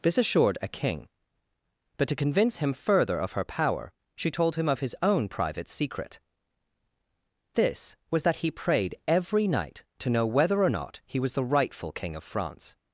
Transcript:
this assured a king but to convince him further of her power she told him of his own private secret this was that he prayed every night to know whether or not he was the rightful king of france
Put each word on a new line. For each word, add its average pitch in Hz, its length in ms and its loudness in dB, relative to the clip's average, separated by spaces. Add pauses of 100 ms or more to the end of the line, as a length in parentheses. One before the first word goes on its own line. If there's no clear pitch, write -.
this 170 160 2
assured 143 440 4
a 98 60 -6
king 87 400 -4 (880)
but 143 100 2
to 143 80 0
convince 165 420 2
him 143 160 0
further 131 460 2
of 90 140 -2
her 98 100 0
power 95 500 -2 (220)
she - 160 -2
told 165 240 0
him 160 120 0
of 139 120 2
his 127 220 -4
own 175 280 2
private 80 400 -4
secret - 500 -6 (1300)
this - 420 0 (140)
was 160 140 0
that 165 140 2
he 165 140 -2
prayed 110 440 0 (120)
every 185 400 2
night 104 360 -2 (160)
to - 100 -2
know 117 160 2
whether 165 380 2
or 180 60 4
not 90 380 -2
he 131 140 -4
was 131 140 -2
the 135 100 -2
rightful 123 480 -2
king 82 240 -6
of 80 80 -10
france - 520 -8 (180)